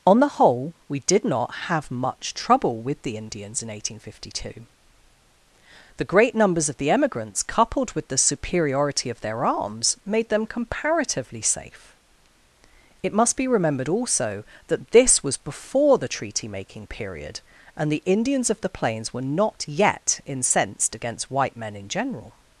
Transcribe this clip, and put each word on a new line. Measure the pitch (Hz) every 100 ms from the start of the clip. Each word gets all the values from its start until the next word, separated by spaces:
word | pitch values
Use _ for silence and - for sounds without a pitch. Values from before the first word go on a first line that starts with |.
On | - 220
the | 285
whole, | - 226 123 147 - _
we | 143
did | - 208
not | 233 127 117 - -
have | 160 -
much | 123 127 - -
trouble | - - - 160 113
with | 117 151
the | 143 107
Indians | 110 104 101 107
in | 117
eighteen | 104 - 110
fifty | - - - -
two. | 95 117 117 _ _ _ _ _ _ _ _ _ _ - - -
The |
great | 139 180 247
numbers | 220 208 170 156
of | 123
the | 139
emigrants, | 214 285 120 110 -
coupled | - - 226 - 254
with | 156 -
the | 135
superiority | - 147 - 175 151 135 147 - 127
of | 113
their | 107 113
arms, | 180 330 104 220 - -
made | - 220 226
them | 214 220
comparatively | - 233 - 302 330 254 - 123 117
safe. | - - - - - _ _ _ _ _ _ _ - _ _ _
It | 185
must | 202 240 -
be | 262
remembered, | 233 160 135 131
also, | 202 247 - 113 101 - - -
that | 165 127
this | 233 254 -
was | 139 -
before | 151 - - 262 294 247
the | 127
treaty | - 107 - 113
making | 101 98 113 101
period, | - 101 82 73 - _ - - -
and | 151
the | 151
Indians | - 202 240 277 240
of | 214
the | -
Plains | - 135 110 113
were | 127
not | 131 156 214 - -
yet | 147 202 - - -
incensed | - 131 123 185 107 - -
against | 113 120 113 -
white | 131 131 120
men | 110
in | 104 98
general. | 175 262 160 92 - _ _